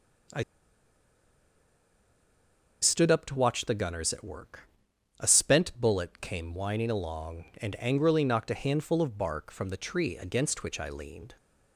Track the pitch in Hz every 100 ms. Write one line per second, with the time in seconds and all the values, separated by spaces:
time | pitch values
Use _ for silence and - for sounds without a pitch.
0 | _ _ _ 147 - _ _ _ _ _
1 | _ _ _ _ _ _ _ _ _ _
2 | _ _ _ _ _ _ _ _ - -
3 | 165 160 - 135 120 - - 107 90 82
4 | 80 - 92 - - - - _ _ _
5 | _ _ 117 - - 143 180 120 120 95
6 | 87 - - 87 82 87 98 107 117 107
7 | 85 80 80 85 - - 107 - 120 139
8 | 160 160 139 113 - 117 135 147 - 165
9 | 156 104 90 76 - - 95 92 - 175
10 | 156 82 90 117 151 - - - 76 73
11 | 73 85 - - _ _ _